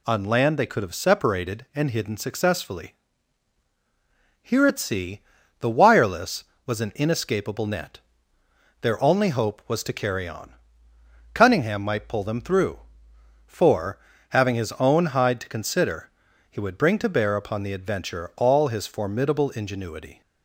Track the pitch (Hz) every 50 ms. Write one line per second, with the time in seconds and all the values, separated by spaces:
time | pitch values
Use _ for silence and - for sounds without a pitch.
0 | _ - 113 104 98 101 113 120 135 151 160 143 123 - - 117 101 87 - -
1 | - 180 202 202 - 117 98 92 90 87 101 110 - _ _ 143 151 143 110 113
2 | 101 95 110 - - 131 - - - 180 175 - - - 98 85 - - _ _
3 | _ _ _ _ _ _ _ _ _ _ _ _ _ _ _ _ _ _ _ _
4 | _ _ _ _ _ _ _ _ _ - 233 262 285 277 269 - - - 117 95
5 | 90 87 101 - _ _ _ _ _ _ _ _ - 120 113 127 185 220 226 185
6 | 123 101 90 82 92 - - - - _ _ _ _ - 120 110 113 104 - -
7 | 147 160 165 - - - 117 104 101 113 101 - 110 104 104 87 73 - - -
8 | _ _ _ _ _ _ _ _ _ _ _ _ _ _ _ _ - 117 107 -
9 | 135 143 175 101 214 190 131 120 113 107 - - _ - 117 - - - - -
10 | - 104 95 95 92 85 76 - - - - _ _ _ _ _ _ _ _ _
11 | _ - - - - - - - 220 247 247 180 117 110 104 101 101 104 107 104
12 | - - - 107 95 107 110 120 - - 180 190 165 92 69 - - - - -
13 | - - - - - - _ _ _ _ - - 185 156 113 85 82 95 - _
14 | _ _ - _ _ _ - 127 131 127 123 117 113 104 - - 131 131 147 165
15 | 175 160 131 135 127 123 123 117 - - - 113 101 - - 139 - 107 82 80
16 | - _ _ _ _ _ _ _ _ _ _ - 101 95 87 - 143 165 214 208
17 | - 226 175 135 107 104 104 101 - - 110 101 101 101 98 92 95 107 104 95
18 | 82 - - 87 85 - _ - 123 123 135 147 151 135 113 104 - - - -
19 | 104 98 101 117 139 151 147 147 147 131 - 113 107 95 101 98 95 87 78 78
20 | - - - _ _ _ _ _